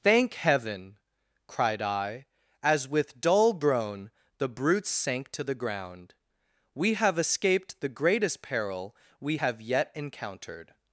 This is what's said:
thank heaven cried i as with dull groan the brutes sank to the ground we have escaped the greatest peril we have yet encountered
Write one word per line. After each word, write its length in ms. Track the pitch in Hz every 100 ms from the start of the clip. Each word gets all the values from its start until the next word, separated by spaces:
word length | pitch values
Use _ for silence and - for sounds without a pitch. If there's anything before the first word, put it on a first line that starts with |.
thank 300 | 202 233 254
heaven 640 | - 165 139 113 98 95 101 _ _ _ _ _
cried 340 | - 120 107
i 440 | 104 101 101 120 - _ _ _
as 240 | 147 156 131
with 340 | 151 147 120
dull 320 | 165 196 220
groan 580 | 185 147 127 107 101 101 _ _ _
the 100 | 135
brutes 400 | 113 139 202 -
sank 400 | - - 127 139
to 120 | -
the 120 | 135
ground 600 | 127 120 101 92 90 87 _ _ _ _ _ _
we 220 | 131 202
have 240 | 208 214 170
escaped 600 | 156 - 196 185 - -
the 80 | 139
greatest 520 | 120 160 220 202 -
peril 540 | - 123 101 92 98 _ _ _
we 180 | 143
have 260 | 151 143 113
yet 300 | 113 123 147
encountered 800 | 151 147 - 110 95 - 82 82 _ _